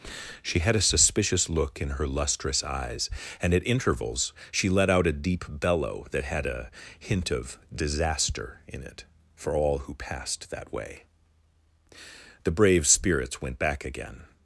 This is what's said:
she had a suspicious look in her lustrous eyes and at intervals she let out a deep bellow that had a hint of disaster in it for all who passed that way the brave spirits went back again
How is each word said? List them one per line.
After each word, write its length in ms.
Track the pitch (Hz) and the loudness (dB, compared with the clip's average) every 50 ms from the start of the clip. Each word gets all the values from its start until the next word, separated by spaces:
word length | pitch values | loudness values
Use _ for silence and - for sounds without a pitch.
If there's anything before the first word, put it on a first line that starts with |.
| - - - - - - - - | -12 -12 -12 -12 -12 -14 -14 -10
she 180 | - - - 87 | -8 -2 0 2
had 160 | 80 113 107 | 2 4 4
a 60 | 104 | 4
suspicious 680 | - - - - - - - 113 101 - 92 90 - - | 4 4 6 6 6 6 6 2 2 2 2 2 2 2
look 320 | - 80 73 - - - | 2 0 0 0 -2 -6
in 100 | - 69 | -4 -4
her 160 | 69 69 76 | -2 -2 -2
lustrous 560 | 67 67 71 73 - - - - 69 64 - - | -2 0 -2 0 -2 -2 -2 -2 -2 -2 -2 -2
eyes 460 | 73 67 67 64 60 60 60 - - - - - - - - | -2 -4 -4 -4 -6 -6 -6 -6 -6 -6 -8 -10 -12 -8 -2
and 120 | - 87 87 | 2 4 4
at 120 | 90 - | 4 4
intervals 680 | - 120 127 - 101 69 60 58 58 57 60 - - - - - - | 2 0 2 2 0 0 0 -2 -4 -2 -2 -4 -4 -4 -14 -18 -6
she 180 | - - - 95 | -4 0 2 4
let 200 | 92 98 98 95 | 4 4 6 6
out 180 | 92 92 87 | 4 4 4
a 40 | 85 | 2
deep 340 | 73 71 71 92 90 87 - | 0 0 0 0 0 0 -4
bellow 600 | - 73 71 - 90 87 80 67 55 50 50 - - | -10 -6 -2 0 2 2 2 0 -2 -4 -8 -8 -4
that 120 | - 69 67 | -4 -4 -4
had 220 | 71 78 76 67 | -2 -4 -2 -2
a 260 | 64 58 60 58 - - - - - - | -2 -4 -4 -10 -12 -16 -18 -18 -20 -20
hint 340 | - - - 110 92 85 - | -18 -4 -2 0 0 0 0
of 260 | - 60 58 - - - - _ - | -2 -2 -4 -8 -12 -16 -16 _ -4
disaster 880 | 65 78 73 73 76 82 80 76 - - - - - 52 - - - - | -2 -2 0 0 0 0 0 2 0 -2 -2 -2 -6 -8 -10 -14 -18 -16
in 160 | - - 71 - | -14 -12 -12 -12
it 220 | - - - - _ _ _ _ _ _ | -12 -14 -16 -20 _ _ _ _ _ _
for 200 | - - 73 73 | -6 -4 0 0
all 240 | 76 76 73 71 71 | 2 2 2 2 0
who 140 | 69 - 71 | -4 -8 -10
passed 560 | - - - - 64 - - - - - - | -10 -8 -8 -8 -8 -6 -6 -6 -8 -6 -10
that 220 | - - - - | -10 -10 -8 -8
way 320 | - 57 - - - - - _ _ _ _ _ _ _ _ _ _ _ _ _ _ _ _ _ - - - - - - - - - _ _ | -8 -8 -8 -8 -12 -16 -20 _ _ _ _ _ _ _ _ _ _ _ _ _ _ _ _ _ -20 -20 -20 -18 -20 -20 -20 -20 -20 _ _
the 80 | - | 0
brave 360 | 82 78 107 95 92 87 73 | 4 6 8 8 8 6 6
spirits 540 | - - - - 98 82 69 62 - - - | 6 4 4 4 0 2 2 0 -4 -8 -8
went 180 | - 65 62 - | -8 -8 -4 -2
back 260 | 80 76 71 - - | -2 -2 -2 -4 -8
again 380 | 65 65 - - - - - - - _ _ _ | -10 -8 -10 -12 -12 -14 -18 -20 -20 _ _ _